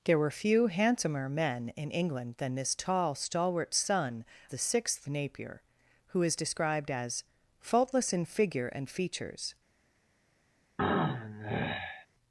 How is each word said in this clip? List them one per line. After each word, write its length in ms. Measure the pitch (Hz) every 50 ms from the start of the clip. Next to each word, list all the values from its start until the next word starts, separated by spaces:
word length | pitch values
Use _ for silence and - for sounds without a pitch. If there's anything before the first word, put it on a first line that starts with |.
| _
There 120 | - 170
were 140 | 151 151 147
few 360 | - - - 208 214 226 240
handsomer 600 | 220 165 180 214 233 247 - - 160 151 139 135 135
men 400 | 143 156 160 143 123 120 120 117 -
in 160 | - 151 147
England 440 | - 165 175 175 139 127 123 120 117
than 180 | - 147 131 127
this 180 | 135 131 131 -
tall, 400 | - - - 185 185 175 156 135
stalwart 600 | - - - - 170 175 185 175 170 147 - -
son 520 | - - - 202 185 151 123 117 113 117 - - - - -
the 80 | - 123
sixth 500 | - - - 233 - - - - -
Napier, 560 | 139 143 147 143 131 - - 113 - - - _ _ _ _ _ _ _ _ _
who 160 | _ - 185
is 120 | 175 165 156
described 560 | - 160 - - - 170 156 156 151 147 147
as 320 | 139 123 120 120 - - - _ _ _ _ _ _ _
"faultless 520 | - - - 233 262 254 - 254 240 -
in 120 | 202 175 170
figure 420 | - - - 214 175 147 135 123 123
and 200 | - 139 139 -
features." 680 | - - 185 170 - - 110 80 - - - - - _ _ _ _ _ _ _ _ _ _ _ _ _ _ _ _ _ _ _ _ _ _ _ _ - - - 202 190 165 - 131 120 110 107 107 107 107 110 - - - - - - - - - - - _ _ _ _ _